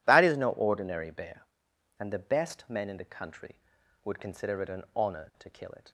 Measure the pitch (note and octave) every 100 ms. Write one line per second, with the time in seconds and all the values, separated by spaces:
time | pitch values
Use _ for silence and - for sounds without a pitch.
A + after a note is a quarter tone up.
0 | - C#3+ F3+ C#3+ B2+ - G#2+ G2+ F#2+ E2+
1 | D#2+ D#2 E2 - _ _ _ _ _ _
2 | G#2 G2 F#2+ C#3+ E3 - - A2 G2+ F#2+
3 | - - E2 - - - _ _ _ _
4 | G#2 G2 G#2 F2+ G2+ G2 F#2 F#2+ - -
5 | G#2+ E2+ D#2 _ - - F2+ - -